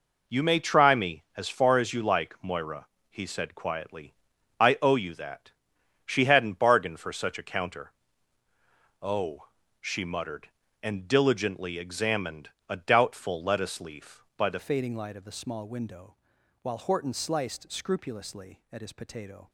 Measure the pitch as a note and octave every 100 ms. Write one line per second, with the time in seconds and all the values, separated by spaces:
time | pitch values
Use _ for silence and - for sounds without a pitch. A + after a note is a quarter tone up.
0 | _ _ _ B2 E3 E3+ - D#3+ C#3+ C3
1 | F#2 D#2 _ - G2 - B2+ B2+ A2 A#2+
2 | G#2+ F#2 D#2+ - F#2+ F2 D#2 D2 - _
3 | _ - F#2+ - E2 - F2 D#2+ F2 D#2+
4 | D2 _ _ _ _ _ A#2 C#3 C#3+ C3+
5 | F2+ D#2+ D2 C2+ - _ _ _ _ _
6 | - - B2+ C#3 A2 F#2 A#2+ A#2+ F2+ D#2+
7 | F#2 - F#2+ - - G2 F2+ D2 C#2+ _
8 | _ _ _ _ _ _ _ _ _ _
9 | F#2+ G#2 F2 C#2+ - _ _ _ - -
10 | F2 F2 D#2 D2 - _ _ _ A2 G2+
11 | F#2 C3+ C#3 G#2+ G2+ F#2 F2+ E2+ F2+ F2
12 | A2 A2 F2 D#2 C#2+ _ - F#2 - A#2
13 | B2 - - E2+ F2 G2+ F#2 - E2 D2
14 | - - _ _ G2+ F2+ - C#3 B2+ A2+
15 | G#2 G2+ G2 - B2 A2+ G#2+ A#2+ A2 F2
16 | F#2 _ _ _ _ _ B2+ A#2 - F#3+
17 | C#3 A#2+ - D#3+ B2 - - - - F#3
18 | - G#2+ - G#2 F#2 F#2 _ A2+ G#2+ -
19 | A2+ A#2+ G2 F#2+ G2